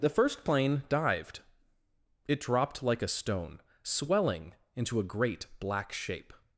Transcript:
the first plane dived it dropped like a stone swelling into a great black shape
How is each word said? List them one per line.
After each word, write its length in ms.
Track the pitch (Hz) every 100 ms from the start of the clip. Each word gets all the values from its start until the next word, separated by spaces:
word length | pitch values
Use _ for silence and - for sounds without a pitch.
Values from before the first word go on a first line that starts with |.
the 80 | 147
first 380 | - 277 -
plane 380 | - 143 135 143 -
dived 540 | 143 151 90 80 - - _ _ _ _ _ _ _ -
it 100 | 139
dropped 420 | - 123 143 -
like 200 | 127 117
a 60 | 98
stone 520 | - - 98 80 71 _ _
swelling 720 | - - 143 202 170 82 80 - _
into 240 | - 117 117
a 120 | 92
great 380 | 104 120 87 - -
black 320 | 98 101 98
shape 420 | - - 85 - - _